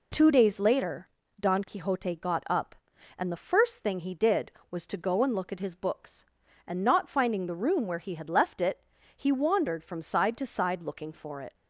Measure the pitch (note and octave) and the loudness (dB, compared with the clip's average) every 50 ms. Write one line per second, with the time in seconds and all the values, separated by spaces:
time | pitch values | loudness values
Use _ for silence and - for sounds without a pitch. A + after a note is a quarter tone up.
0 | _ _ - - D#4 D#4 - C4 A3+ G#3 G3 - G3 G#3+ B3 C#4 G#3 F3 C#3+ D3+ | _ _ 2 4 6 6 8 8 6 6 4 2 2 2 4 4 0 -2 -6 -8
1 | F#3 _ _ _ _ _ _ - - G3 F#3 F#3+ G3 - - G3 D3+ G3 F#3+ F3+ | -12 _ _ _ _ _ _ -2 0 0 0 0 -2 -6 -10 -6 -2 -2 -2 -2
2 | - F#3 F3 D#3+ - F3+ F3 D3+ - - F3+ D#3+ - _ - - _ _ _ _ | -2 -6 -6 -4 -4 -2 -2 -2 -2 -2 -2 -2 -2 _ -14 -20 _ _ _ _
3 | - - - - F#3 F3+ E3+ - - - - G4+ A#4+ A#4 - - _ G#3+ F#3+ F3+ | -20 -20 -10 -6 -6 -6 -6 -8 -4 2 4 4 4 4 0 -4 _ -4 -4 -4
4 | D#3+ F#3 F#3 D#3+ A3 A3+ G3 D3+ - - _ - _ _ - F3 - - - F3 | -6 -8 -2 0 2 2 2 2 -2 -6 _ -20 _ _ -8 -8 -6 -6 -10 -4
5 | - F#3+ F3+ G3 C4 C#4 A#3 F#3+ F3+ - G3 F3+ G3 F#3+ F3 _ - F#3 - _ | -2 0 2 2 2 0 0 -4 -4 -6 -8 -6 -6 -8 -8 _ -4 -4 -4 _
6 | - - - - - _ _ _ _ _ _ _ _ - F3 F3+ F#3+ A3+ - - | -10 -14 -14 -14 -16 _ _ _ _ _ _ _ _ -8 -6 0 2 2 2 2
7 | - - - C#4 B3 A#3+ A3 F#3+ F#3 F3 E3+ E3+ G#3 D4 G4 E4+ A3+ F3+ E3+ E3+ | 0 -2 -2 0 0 0 0 -2 -4 -4 -4 -2 0 0 2 0 0 -2 -4 -4
8 | - G3 F3 D3+ D#3+ D3+ E3 G3+ E4 - - - F3 F#3 A3 _ _ _ _ _ | -4 -8 -8 -8 -6 0 2 2 2 2 0 0 0 0 0 _ _ _ _ _
9 | _ - _ _ - C#4 C#4 B3+ C#4+ D#4+ F#4+ G#4 D#4 G3 E3 D#3+ - - F3 E3 | _ -20 _ _ 0 0 2 2 2 2 2 2 0 0 -2 -6 -6 -8 -8 -8
10 | D#3+ - - F3 F3+ A3 A3+ - C#4 - - - F#3 F3+ F3+ F3+ E3+ D3 - - | -6 -2 0 2 2 2 0 -4 -8 -6 -2 -2 0 0 -2 -4 -6 -10 -8 -8
11 | D#3 D#3 D3+ - - D3 D3 C#3 C#3 F3 _ _ _ | -12 -12 -12 -12 -12 -12 -10 -10 -12 -12 _ _ _